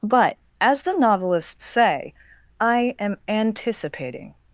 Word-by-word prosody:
But, 235 +2 +3 0.2
as 275 +3 +3
the 370 +3 -3
novelists 185 - +1
say, 235 -1 +1 0.4
I 240 +3 +1
am 205 -2 -4
anticipating. 215 - -3
220 Hz, 105 wpm, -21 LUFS, 200-240 Hz, 0.4 s, But